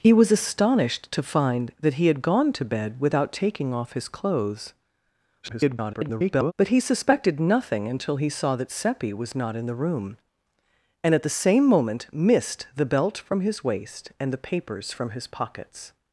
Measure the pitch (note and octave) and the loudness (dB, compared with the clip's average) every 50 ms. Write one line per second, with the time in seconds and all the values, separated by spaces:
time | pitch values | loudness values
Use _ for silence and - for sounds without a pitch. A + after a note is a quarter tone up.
0 | - A3 A3+ A3 A3+ - G#3+ G3+ - - - - G#3 A3+ C4+ A3+ C3 A#2+ - - | 8 8 8 8 8 6 4 2 2 -6 0 0 2 4 4 2 2 0 -2 -6
1 | - _ - - C#3 - - D#3+ C#3 C3 A#2+ B2 B2 A#2 _ _ D3 D#3 C3 C#3+ | -8 _ -6 -6 -6 0 0 2 2 2 0 0 -4 -6 _ _ 0 0 2 4
2 | F3 E3 D3+ C3+ - E3 F3+ A#3+ D4 D4 - - C#3+ G#2+ A2+ A2 G#2+ G#2+ A2 B2+ | 2 2 2 2 0 2 2 2 2 2 0 -2 -4 -2 -2 -2 -2 -4 -4 -2
3 | C#3 D3 D3+ C#3+ C#3+ - - - F#3+ G#3 - - D3 C3 B2 A#2+ A#2+ - - B2+ | 0 2 2 2 0 0 -2 -2 -2 -2 -2 -2 -4 -2 -2 -4 -4 -4 -6 -8
4 | - - - - - G3+ F#3 C3 G#2 G2+ G#2 G#2+ - - _ _ _ _ _ _ | -8 -8 -10 -4 -2 -2 0 0 0 -2 -4 -8 -12 -18 _ _ _ _ _ _
5 | _ _ _ _ _ _ _ _ - - A#2 A2 C#3+ C#3+ B2 A2+ A2 G#2+ G#2+ - | _ _ _ _ _ _ _ _ -14 -12 -4 0 0 0 0 -2 -6 -6 -4 -4
6 | - D3 A2+ A2 F3+ F#3+ - C3+ - E3 - - D3+ - A#3+ B3+ - - B3+ - | -4 -4 -2 -2 -2 0 2 2 0 0 0 0 0 2 2 2 2 2 -2 0
7 | - - C4+ - - F#3+ D3+ C#3 D#3+ E3+ G#3+ B3+ - - - G#2+ G2+ A2+ B2+ B2+ | 2 2 2 4 2 -2 0 2 2 2 2 0 0 -2 -4 -4 -2 -4 -6 -4
8 | - - D3 C3+ D3+ D3 - - - C#3 C3 A#2+ B2+ - - - - A3 B3+ - | -4 -4 -4 -2 -2 -4 -4 -2 -2 -2 0 -2 -4 -6 -8 -2 -2 -2 -2 -2
9 | - A2 G2+ G2+ A#2+ A#2 - C3+ B2 A2 A2 A2+ A#2+ A#2+ A#2+ A#2+ D3 F3 F3 B2 | -4 -6 -4 -6 -8 -6 -4 -4 -4 -2 -4 -4 -4 -4 -4 -2 -2 -2 -2 -2
10 | G2 G2 A2 _ _ _ _ _ _ _ _ _ _ _ _ _ _ _ _ _ | -4 -6 -10 _ _ _ _ _ _ _ _ _ _ _ _ _ _ _ _ _
11 | - E3 D#3+ D3+ - D#3 - - - F#3+ G3 C4 C#4+ C#4 A3 E3 B2 A2 G#2+ - | 2 2 2 2 2 -2 -4 2 2 4 4 6 6 6 6 6 4 2 -4 -6
12 | - - - D3+ E3 G#3+ B3 A#3+ - - - - - - _ D3 D3+ B2 C#3+ C3+ | -10 -10 -4 0 4 4 4 4 2 -2 -12 -12 -14 -12 _ -2 0 2 2 2
13 | D3+ G#3 - - - _ G3 G3 F#3 G#3+ - - - B2+ G#2+ F2 - - - - | 0 0 -4 -8 -6 _ -2 -2 0 -2 -4 -2 -2 -2 -2 -2 -6 -12 -18 -18
14 | - - _ _ C#3 C3+ B2+ B2+ - - - F3 - - A2 F#2+ G2 - - - | -18 -20 _ _ -4 -4 -4 -6 -6 -4 -4 -4 -4 -6 -10 -10 -10 -12 -8 -6
15 | A#2+ A#2 G#2 B2 - - - - A#2+ - _ - - _ _ - - - _ _ | -6 -6 -6 -10 -12 -12 -8 -8 -8 -8 _ -16 -16 _ _ -18 -18 -18 _ _
16 | _ _ | _ _